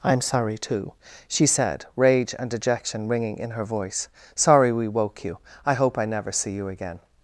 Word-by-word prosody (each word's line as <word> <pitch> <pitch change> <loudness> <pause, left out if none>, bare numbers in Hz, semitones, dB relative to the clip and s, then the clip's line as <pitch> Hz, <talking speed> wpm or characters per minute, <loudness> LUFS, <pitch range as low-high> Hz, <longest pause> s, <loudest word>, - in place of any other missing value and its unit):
"I'm 130 - +3
sorry, 115 -5 0
too," - - -5 0.3
she - - +3
said, - - +2
rage 130 -2 +4
and 125 0 -6
dejection 115 -1 -2
ringing 115 -2 -2
in 115 - -8
her 110 -1 -5
voice. 100 -3 -4 0.3
"Sorry 135 -6 +7
we 115 -1 -2
woke 105 -1 -3
you. - - -7 0.3
I 140 - +4
hope 130 -1 +1
I 110 - 0
never 105 -2 -5
see 105 - 0
you 100 0 -6
again." 90 -2 -10
115 Hz, 190 wpm, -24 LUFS, 105-125 Hz, 0.3 s, Sorry